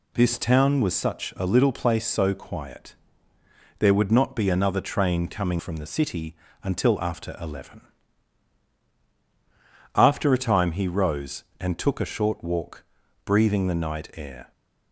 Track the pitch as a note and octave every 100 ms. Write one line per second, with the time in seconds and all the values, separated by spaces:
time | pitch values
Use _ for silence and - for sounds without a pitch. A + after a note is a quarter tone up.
0 | _ - A#2+ - A2 B2+ C#3 C#3+ G2+ -
1 | A#2+ - - - F#2 A#2 C#3 A#2+ B2 A2+
2 | - - G2 F#2+ - E2+ C#2+ B1 - _
3 | _ _ _ _ _ _ _ _ G#2 G2
4 | G2 A2+ C3+ - G2 F2+ G2 F#2+ - -
5 | F#2+ F2 E2+ - F#2 F2 - D#2+ D2+ -
6 | D3+ F2 D#2+ - _ _ G2 F2 B2 G2
7 | F2 E2+ - D2+ D#2+ D2 - - _ _
8 | _ _ _ _ _ _ _ _ _ _
9 | _ _ _ _ _ _ _ _ - -
10 | B2 C#3 D3 B2+ - G2 F2 E2+ F#2 F#2
11 | F2+ D2 C#2+ - _ _ F#2 E2+ - -
12 | G#2+ - G#2+ G#2+ E2+ F2 - - _ _
13 | _ _ - G#2 A2 G2+ F#2 E2+ D#2+ D#2
14 | - - D2 B1 - _ _ _ _